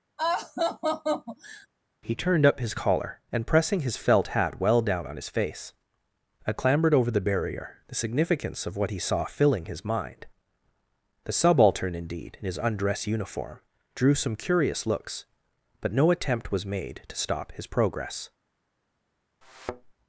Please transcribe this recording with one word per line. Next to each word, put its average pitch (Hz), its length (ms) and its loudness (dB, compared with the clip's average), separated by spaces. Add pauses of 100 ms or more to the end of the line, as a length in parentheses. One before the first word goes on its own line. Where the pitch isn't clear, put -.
(2000)
He 117 100 -2
turned 170 300 2
up 143 160 4
his 117 140 -4
collar - 460 0 (120)
and 117 140 -2
pressing 165 340 4
his 131 160 -2
felt 107 320 4
hat 92 320 -2
well 113 220 4
down 92 240 -2
on 71 100 -10
his 73 140 -10
face - 420 -4 (760)
I 123 60 -2
clambered 151 400 2
over 123 180 4
the 104 120 2
barrier, 90 560 -2 (100)
the - 60 -12
significance 143 720 -2
of 92 100 -6
what 98 140 0
he 101 80 -4
saw 85 260 0
filling 127 400 2
his 85 220 -10
mind; 104 400 -6 (1000)
the - 80 -6
Subaltern 110 640 4
indeed 85 460 -8
in - 40 -10
his 92 140 -4
undress 98 480 -2
uniform 104 540 -4 (340)
drew 139 200 4
some 117 220 0
curious 160 500 0
looks, - 380 -4 (560)
but 95 140 -4
no 143 160 4
attempt 139 420 0
was 98 140 -2
made 95 420 -6
to - 80 -12
stop - 360 -4
his - 140 -10
progress. - 600 -2 (1800)